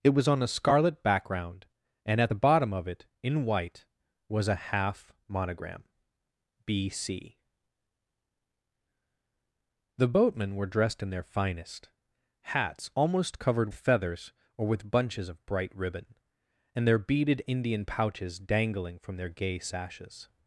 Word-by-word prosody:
It 140 Hz, 0 st, +7 dB
was 140 Hz, 0 st, +4 dB
on 145 Hz, -3 st, +5 dB
a 120 Hz, -, +2 dB
scarlet 150 Hz, +6 st, +4 dB
background 95 Hz, -3 st, 0 dB, 0.4 s
and 110 Hz, +1 st, +2 dB
at 120 Hz, -1 st, +4 dB
the 110 Hz, -, 0 dB
bottom 135 Hz, +2 st, +5 dB
of 95 Hz, -3 st, -4 dB
it, 90 Hz, -1 st, -9 dB, 0.2 s
in 145 Hz, +3 st, +1 dB
white, 100 Hz, -7 st, -2 dB, 0.4 s
was 105 Hz, -1 st, 0 dB
a 105 Hz, -3 st, -1 dB
half. 100 Hz, 0 st, -2 dB, 0.2 s
monogram, 95 Hz, -3 st, -5 dB, 0.8 s
B 100 Hz, -2 st, -1 dB
C. 95 Hz, -1 st, -6 dB, 2.6 s
The 130 Hz, 0 st, +5 dB
boatmen 120 Hz, -, +3 dB
were 100 Hz, -, -2 dB
dressed 110 Hz, +3 st, +1 dB
in 100 Hz, -, -4 dB
their 90 Hz, -1 st, -8 dB
finest, 90 Hz, -4 st, -4 dB, 0.5 s
hats -, -, -2 dB
almost 170 Hz, +6 st, +2 dB
covered 115 Hz, -4 st, +2 dB
feathers 95 Hz, -10 st, +1 dB, 0.3 s
or 110 Hz, -, -1 dB
with 105 Hz, -2 st, -2 dB
bunches 120 Hz, -6 st, +1 dB
of 85 Hz, -2 st, -14 dB
bright 95 Hz, -1 st, -3 dB
ribbon, 90 Hz, -2 st, -5 dB, 0.7 s
and 120 Hz, -1 st, +1 dB
their 115 Hz, 0 st, +7 dB
beaded 140 Hz, +6 st, +2 dB
Indian 120 Hz, -5 st, -1 dB
pouches 95 Hz, -4 st, -3 dB
dangling 100 Hz, -3 st, -1 dB
from 95 Hz, +1 st, -11 dB
their 90 Hz, 0 st, -6 dB
gay 90 Hz, +1 st, -4 dB
sashes. 90 Hz, +1 st, -9 dB
105 Hz, 140 wpm, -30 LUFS, 95-120 Hz, 2.6 s, It